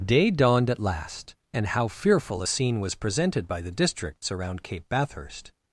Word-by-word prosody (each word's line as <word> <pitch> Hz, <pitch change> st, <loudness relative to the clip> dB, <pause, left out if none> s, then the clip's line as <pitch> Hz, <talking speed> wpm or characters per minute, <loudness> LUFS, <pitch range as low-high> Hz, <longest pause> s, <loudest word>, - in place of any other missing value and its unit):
Day 140 Hz, -, +5 dB
dawned 125 Hz, -7 st, +5 dB
at 120 Hz, -, -2 dB
last, 95 Hz, -7 st, -5 dB, 0.2 s
and 105 Hz, -2 st, -1 dB
how 120 Hz, +1 st, +1 dB
fearful 125 Hz, -, +2 dB
a 90 Hz, -, -3 dB
scene 120 Hz, +2 st, +1 dB
was 95 Hz, -3 st, -3 dB
presented 110 Hz, -, -1 dB
by 85 Hz, -1 st, -4 dB
the 90 Hz, +1 st, -9 dB
districts 170 Hz, -, -1 dB
around 90 Hz, -1 st, -6 dB
Cape -, -, -10 dB
Bathurst! -, -, -4 dB
110 Hz, 180 wpm, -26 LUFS, 90-130 Hz, 0.2 s, Day